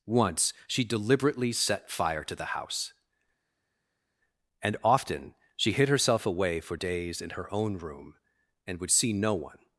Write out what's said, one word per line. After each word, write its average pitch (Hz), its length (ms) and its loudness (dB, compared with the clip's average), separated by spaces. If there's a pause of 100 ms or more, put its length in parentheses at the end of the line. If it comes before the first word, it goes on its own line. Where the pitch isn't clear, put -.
Once 104 460 4 (160)
she - 160 0
deliberately 123 680 2
set - 400 -2
fire 80 320 0
to 87 120 -8
the 80 100 -6
house, - 480 -6 (1700)
and 104 200 0
often 92 520 2 (220)
she - 160 2
hid 135 160 4
herself 131 380 2
away 90 340 0
for 85 160 -8
days 87 480 -4
in 85 100 -10
her - 220 -10
own 104 240 -2
room 73 380 -12 (520)
and 90 120 -8
would 90 120 -4
see 117 220 2
no 104 220 0
one. 71 300 -10 (140)